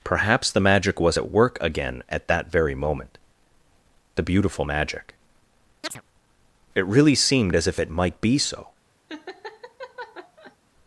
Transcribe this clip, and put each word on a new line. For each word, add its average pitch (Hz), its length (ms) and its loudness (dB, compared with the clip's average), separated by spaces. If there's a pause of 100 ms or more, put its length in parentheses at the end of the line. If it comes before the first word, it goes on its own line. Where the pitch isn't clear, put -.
Perhaps 101 480 0
the 104 100 2
Magic 98 380 2
was 82 180 2
at 67 160 -4
work 117 280 2
again 69 500 -4
at 78 180 -6
that 85 240 -2
very 80 240 2
moment 71 420 -6 (960)
the 87 80 -2
beautiful 90 420 0
Magic. - 500 -4 (1600)
It 95 100 0
really 135 300 6
seemed 110 400 2
as 82 120 2
if 85 140 -2
it 80 120 -4
might 90 300 -2
be 123 180 2
so. - 320 -6 (2250)